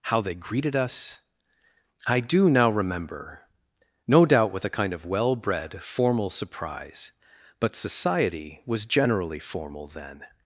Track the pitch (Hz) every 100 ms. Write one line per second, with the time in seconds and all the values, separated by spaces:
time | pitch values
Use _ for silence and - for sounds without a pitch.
0 | - 117 98 87 - 117 147 139 127 -
1 | - - _ _ _ _ _ _ _ _
2 | - 123 120 180 190 131 117 107 92 90
3 | 78 76 - - _ _ _ _ _ _
4 | - 147 165 131 107 92 101 - 101 85
5 | 87 98 123 127 104 87 78 82 - -
6 | 123 120 98 - 98 - 80 71 71 -
7 | - _ _ _ - _ 113 - - -
8 | 180 180 104 80 76 - - 113 110 139
9 | 131 104 85 78 - 85 76 73 73 78
10 | 71 71 - _